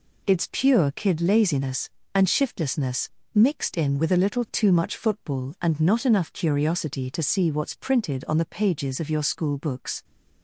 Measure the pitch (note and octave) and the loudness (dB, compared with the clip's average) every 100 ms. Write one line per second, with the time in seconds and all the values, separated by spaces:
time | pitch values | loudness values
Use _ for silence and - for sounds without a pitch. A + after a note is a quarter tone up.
0 | _ _ - F#3 - - C4+ B3 C#3+ - | _ _ -2 0 -2 0 2 4 2 0
1 | G3+ D#3+ E3+ A3 G#3 C#3 C3+ B2+ - - | -2 0 2 2 2 0 -2 -6 -10 -16
2 | - G3 F#3+ - C4+ - D3 - C3 B2 | -4 0 2 2 -2 -2 -4 -2 -2 -4
3 | - - _ G3+ B3 - - - C#3+ C#3 | -8 -14 _ 2 2 2 -6 -2 -2 0
4 | D#3 F3+ G3 B3 A#3 - G#3 F3 E3 - | 2 2 2 -2 -4 0 4 4 2 -2
5 | A3 G#3 - C3+ B2+ - F3 D3+ D#3+ A#3 | -2 -2 -4 -4 -6 -2 -2 2 2 2
6 | C4 G#3 E3 - E3 C#3+ D3+ F3 D3+ C#3 | 2 2 0 -2 0 0 0 -2 -4 -4
7 | C3 - D3+ - E3+ D3 D3 - - C4 | -6 -4 -4 0 0 0 -4 -10 0 0
8 | F#3+ C3 - D#3+ E3 - G#3 D#3+ C#3 C3 | 0 -4 0 0 -2 0 -2 0 -4 -4
9 | D3 D3+ D3 - D3+ C#3+ D3+ B2+ - - | -2 -2 -2 -4 -4 -2 -4 -6 -8 -12
10 | _ _ _ _ | _ _ _ _